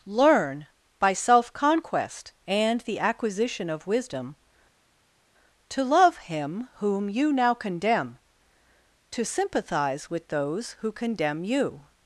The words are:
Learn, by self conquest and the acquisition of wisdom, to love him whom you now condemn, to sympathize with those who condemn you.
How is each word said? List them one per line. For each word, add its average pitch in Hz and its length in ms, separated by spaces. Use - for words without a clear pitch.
Learn, 196 600
by 196 140
self 240 400
conquest 285 800
and 220 340
the - 180
acquisition 208 680
of 156 180
wisdom, 151 480
to 269 140
love 330 340
him 165 600
whom 202 320
you 277 240
now 247 200
condemn, 180 680
to 226 140
sympathize 156 840
with 170 200
those 151 520
who 220 100
condemn 170 520
you. 196 440